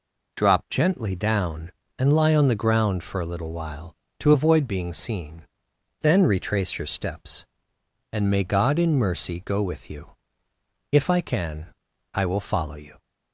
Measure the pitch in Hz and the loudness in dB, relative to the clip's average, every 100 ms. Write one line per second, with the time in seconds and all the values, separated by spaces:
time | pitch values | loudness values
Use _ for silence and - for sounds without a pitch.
0 | _ _ _ - 101 92 _ - 180 185 | _ _ _ 0 4 4 _ 0 0 0
1 | 104 92 110 110 87 78 82 _ _ - | -4 -2 0 0 -2 -4 -10 _ _ -2
2 | 131 156 156 156 139 110 113 113 110 90 | 2 4 4 4 2 2 2 2 2 0
3 | - 92 85 85 80 82 78 78 82 _ | -4 -4 -4 -4 -6 -6 -6 -8 -14 _
4 | _ _ 147 151 156 160 131 95 87 85 | _ _ 2 4 4 2 2 -4 -4 -4
5 | - 101 78 82 - _ _ _ _ _ | -4 -4 -6 -14 -20 _ _ _ _ _
6 | 151 185 160 95 - 104 92 - 76 - | 2 4 4 2 0 -2 -2 -4 -6 -4
7 | 95 78 - - - _ _ _ _ _ | -6 -8 -12 -12 -14 _ _ _ _ _
8 | _ 110 101 101 92 98 117 151 170 143 | _ -2 0 0 2 2 2 2 2 2
9 | 101 85 - 87 - 101 98 78 - 73 | 0 0 -4 -6 -4 -2 -2 -6 -10 -14
10 | - _ _ _ _ _ _ _ _ 147 | -14 _ _ _ _ _ _ _ _ 2
11 | - 180 - 110 82 78 80 _ _ _ | 2 -2 0 -4 -4 -8 -12 _ _ _
12 | _ - 92 98 - 92 78 76 76 - | _ -4 -2 -2 -2 -4 -4 -10 -16 -20
13 | _ _ _ | _ _ _